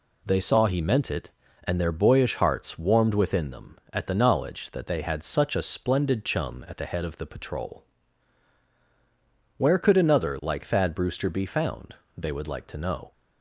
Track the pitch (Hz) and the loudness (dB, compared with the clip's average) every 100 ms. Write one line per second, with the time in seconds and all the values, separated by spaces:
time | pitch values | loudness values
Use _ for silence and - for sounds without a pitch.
0 | _ _ - 95 - 113 110 92 80 135 | _ _ 0 0 4 4 4 2 2 0
1 | - 76 - _ _ _ - 90 85 80 | 0 -6 -8 _ _ _ -2 0 0 4
2 | 104 131 123 - 82 65 - - 85 113 | 4 6 4 2 2 2 -6 -4 2 4
3 | 113 101 95 92 73 62 52 - _ - | 4 2 0 0 -4 -10 -18 -20 _ -6
4 | - 95 123 80 64 - - 65 - 85 | -2 2 4 2 -2 -12 -10 -10 -4 -4
5 | 78 80 - - 143 - - - - 135 | -2 -4 -2 0 0 -2 -4 -4 -2 0
6 | 139 120 - - 65 62 - - 71 87 | 0 -2 -2 -4 -4 -8 -12 -10 -6 -4
7 | 85 - 78 - - 65 50 - _ _ | -4 -8 -12 -10 -8 -8 -8 -12 _ _
8 | _ _ _ _ _ _ _ _ _ _ | _ _ _ _ _ _ _ _ _ _
9 | _ _ _ _ _ _ 131 180 - 190 | _ _ _ _ _ _ 2 4 4 4
10 | 160 147 78 67 78 73 - 104 92 80 | 6 4 2 -4 -4 -4 0 0 2 0
11 | 90 - 95 90 95 156 151 57 - - | -2 -2 -4 -2 -2 -2 -2 -6 -14 -20
12 | _ - 80 71 78 69 - 76 90 78 | _ -8 -6 -4 -6 -8 -8 -6 -4 -4
13 | - _ _ _ | -8 _ _ _